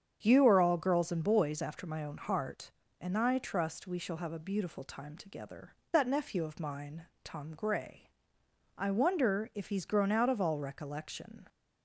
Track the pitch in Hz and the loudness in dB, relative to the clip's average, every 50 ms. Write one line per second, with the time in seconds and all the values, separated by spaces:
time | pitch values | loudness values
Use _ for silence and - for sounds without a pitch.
0 | _ _ _ _ - 208 247 277 277 247 202 190 175 175 175 165 - 190 180 175 | _ _ _ _ 4 6 8 8 10 8 8 8 8 6 4 2 2 2 2 2
1 | 170 - 170 165 156 196 220 220 165 147 151 - 147 147 - - - 165 151 160 | 2 0 -2 0 2 4 4 4 4 2 0 -4 -4 -6 -6 -8 -8 -6 -6 -6
2 | 151 147 143 147 - - 202 160 135 139 - - - - _ _ _ _ _ _ | -6 -6 -8 -8 -4 -2 0 0 0 -4 -8 -12 -16 -20 _ _ _ _ _ _
3 | - 180 180 214 226 247 254 262 262 - - 190 165 160 - - - 185 180 175 | -6 -2 -2 0 2 2 2 0 -2 -2 0 0 0 0 -4 -10 -8 -6 -6 -4
4 | - - 175 143 175 156 165 160 156 185 196 208 190 165 - - 131 - - - | -4 -6 -4 -4 -4 -6 -6 -8 -6 -2 -2 -2 -2 -4 -6 -10 -12 -12 -12 -12
5 | 139 147 147 - - 196 - - - - 90 87 - - _ _ _ _ - 311 | -12 -12 -12 -14 -16 -14 -12 -12 -12 -10 -12 -14 -14 -16 _ _ _ _ 2 2
6 | 254 247 269 294 277 - - 180 160 151 - - 165 147 143 143 147 143 151 165 | 4 4 0 -2 -2 -2 -2 -2 -2 -2 -6 -6 -6 -6 -6 -8 -10 -10 -12 -14
7 | 165 _ _ _ _ - - 151 143 156 156 - - 214 208 143 123 - - - | -14 _ _ _ _ -12 -10 -10 -8 -10 -8 -4 -2 -2 -2 -2 -4 -8 -16 -20
8 | - _ _ _ _ _ _ _ _ _ _ _ _ _ _ - 196 202 196 202 | -20 _ _ _ _ _ _ _ _ _ _ _ _ _ _ -4 -2 -2 2 2
9 | 269 349 392 330 269 208 190 202 220 - _ 202 185 - 202 196 - - 208 208 | 2 2 2 2 2 2 2 0 -4 -6 _ -10 -6 -2 -4 -4 -2 0 2 2
10 | 196 196 208 220 240 254 262 208 190 160 156 147 143 139 143 - 156 139 147 151 | 2 2 2 2 2 2 2 2 0 0 0 -2 -4 -6 -8 -8 -10 -8 -8 -8
11 | - - - - - - - - 170 - _ _ _ _ _ _ | -8 -10 -12 -12 -12 -14 -16 -18 -20 -20 _ _ _ _ _ _